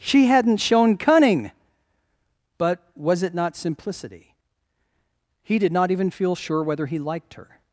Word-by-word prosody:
She 275 -1 +5
hadn't 250 -4 +4
shown 230 0 +3
cunning! 225 - +4 1.1
But 175 +1 -1 0.2
was 175 +4 -1
it 185 -2 -4
not 170 -2 -4
simplicity? 175 +4 -10 1.1
He 220 +1 -1
did 190 -5 0
not 180 0 +1
even 185 0 -1
feel 180 0 -3
sure 160 -1 -4
whether 155 0 -4
he 160 +3 -6
liked 160 +2 -9
her. - - -24
180 Hz, 145 wpm, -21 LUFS, 160-215 Hz, 1.1 s, She